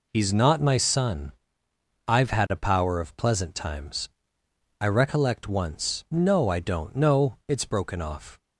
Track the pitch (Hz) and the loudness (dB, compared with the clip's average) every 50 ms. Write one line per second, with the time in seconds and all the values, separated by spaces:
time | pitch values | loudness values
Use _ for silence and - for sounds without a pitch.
0 | _ _ - 110 104 95 101 104 120 143 160 151 147 143 131 120 - - - 135 | _ _ 0 0 0 2 4 4 6 4 4 4 2 2 2 2 0 0 0 0
1 | 127 120 92 73 71 69 - _ _ _ _ _ _ _ _ _ _ _ _ _ | 0 -2 -4 -6 -8 -10 -14 _ _ _ _ _ _ _ _ _ _ _ _ _
2 | _ - 113 123 131 - - 110 101 - 98 - - 104 95 92 90 90 90 85 | _ 2 2 2 4 2 2 0 0 0 -2 -2 0 0 2 2 2 0 0 -2
3 | 82 - - - - 120 113 92 90 80 - - - 85 76 71 76 73 - - | -4 -6 -6 -2 0 0 0 0 -2 -6 -8 -8 -8 -6 -8 -8 -10 -10 -10 -10
4 | - - _ _ _ _ _ _ _ _ _ _ _ _ _ _ 104 104 101 117 | -10 -10 _ _ _ _ _ _ _ _ _ _ _ _ _ _ -2 0 2 2
5 | 135 139 - 151 143 127 113 - - 101 101 98 90 80 76 - - - - - | 2 2 2 0 0 0 -2 -4 -6 -4 -2 -2 -2 -4 -6 -6 -6 -6 -6 -8
6 | - _ 160 165 175 190 202 180 131 98 87 90 85 - 90 82 78 - - 131 | -8 _ -2 0 2 2 4 2 2 2 0 -2 -2 -2 -2 -2 -4 -6 -2 2
7 | 151 151 143 139 143 131 - _ _ - 147 120 - - - 101 90 - 95 87 | 2 4 4 4 2 0 -2 _ _ -6 -4 -4 -4 -4 -2 -4 -2 -4 -6 -6
8 | 82 76 73 69 - - - _ _ _ _ | -6 -6 -6 -10 -12 -18 -20 _ _ _ _